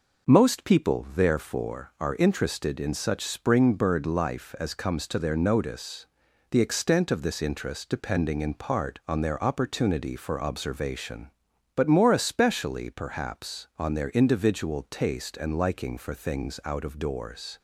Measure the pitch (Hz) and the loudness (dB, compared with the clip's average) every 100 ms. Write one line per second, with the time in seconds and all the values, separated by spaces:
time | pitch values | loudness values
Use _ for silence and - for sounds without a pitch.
0 | _ _ - 147 247 - - 180 - 64 | _ _ 8 8 8 2 4 4 4 -2
1 | 65 71 90 78 - 65 57 62 65 _ | -2 2 4 2 -2 -6 -6 -8 -14 _
2 | 73 - 180 190 90 - 78 69 73 71 | -4 2 2 4 -2 -2 -4 -2 -4 -4
3 | - 104 - - - 120 127 101 98 85 | -4 -4 -6 -4 2 6 6 4 2 2
4 | 76 85 78 64 - - 80 - 98 82 | 0 0 -2 -4 -12 -8 -8 -4 -2 -2
5 | - 87 80 80 92 113 73 58 - - | -2 -2 0 2 2 2 0 -8 -12 -14
6 | - _ _ _ _ 123 110 - - 165 | -18 _ _ _ _ 2 2 0 2 2
7 | 175 92 78 - 76 73 67 71 - - | 2 -2 -2 -2 -4 -4 -6 -10 -6 -6
8 | - 90 78 73 76 73 - 123 69 - | 0 0 0 0 -2 -4 -4 -2 -2 -8
9 | - 80 78 76 117 - 127 - 117 78 | -4 -2 0 0 -2 -2 -6 0 0 0
10 | 65 64 - 69 73 64 73 65 71 64 | -4 -8 -6 -4 -4 -6 -8 -4 -6 -6
11 | - 57 62 _ _ _ _ - 151 160 | -10 -12 -16 _ _ _ _ -2 4 6
12 | 233 190 - - 240 - 73 64 60 - | 6 4 0 2 2 2 -6 -6 -8 -8
13 | 69 - 64 - - - - - 80 76 | -8 -6 -8 -8 -12 -14 -14 -4 -2 0
14 | 69 117 131 117 107 95 82 73 - - | 0 2 4 4 2 0 -4 -6 -8 -4
15 | 98 64 - - 78 78 90 92 64 62 | -4 -4 -10 -8 -4 0 -2 -2 -8 -8
16 | - 71 - 69 65 - 78 73 76 73 | -10 -8 -4 -4 -6 -8 -6 -6 -6 -6
17 | 76 65 57 64 - - | -6 -6 -10 -14 -16 -14